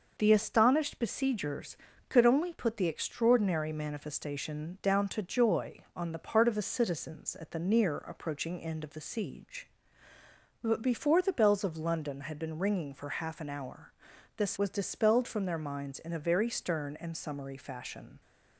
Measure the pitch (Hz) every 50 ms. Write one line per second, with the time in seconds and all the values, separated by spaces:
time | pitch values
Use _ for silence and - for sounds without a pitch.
0 | _ _ _ - 214 208 214 208 - - - 226 220 247 269 311 285 - - _
1 | 247 196 - - 269 269 254 196 - 147 143 131 - - - - - - - -
2 | _ _ - 254 226 240 254 285 339 359 330 - - 233 - - 190 170 151 -
3 | - - - - 233 233 247 233 208 190 175 160 151 156 156 151 151 151 147 147
4 | - 151 - - - 151 143 139 - - 151 151 151 165 180 - - 196 196 202
5 | 202 196 - - 180 - - 254 240 226 180 139 113 117 - - - _ _ -
6 | 175 170 160 160 - - - 220 233 233 208 208 196 - - - 233 196 170 -
7 | - - 160 - - - - - 165 _ - 160 170 185 214 233 220 170 147 147
8 | - - 165 _ - 165 151 - - 165 180 170 - 160 160 156 151 147 - 156
9 | - - - 233 196 139 127 113 - _ - - - _ _ _ _ _ _ _
10 | - - - - - - - - _ _ _ _ - 226 226 - 220 262 240 -
11 | - 294 311 359 359 381 - - 220 208 208 196 - 180 156 160 156 165 170 165
12 | 147 147 135 139 143 160 156 151 160 160 160 156 185 202 208 185 156 143 131 -
13 | - 139 - - 170 160 160 - 156 143 143 143 135 131 - 156 151 - _ _
14 | - - - - - _ _ - 208 190 - - 202 190 - 202 196 - - _
15 | 226 214 220 247 247 - - 214 196 185 170 160 156 147 143 139 143 139 139 -
16 | - 165 170 160 147 170 170 185 226 240 - - - - 170 156 143 143 147 -
17 | - 165 160 - - 156 143 143 135 135 135 131 - - 131 123 - - - 110
18 | 117 117 139 139 _ _ _ _ _ _ _